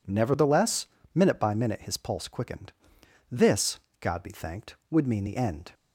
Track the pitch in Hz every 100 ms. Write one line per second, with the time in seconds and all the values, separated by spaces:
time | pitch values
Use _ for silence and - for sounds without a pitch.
0 | - 101 113 143 147 151 226 - - _
1 | _ 156 185 - 110 107 120 98 - -
2 | - 98 - - 123 - 98 _ _ _
3 | _ _ _ 123 226 107 - - _ _
4 | 101 87 101 - 82 95 - - _ 160
5 | 135 107 101 101 117 76 - _ _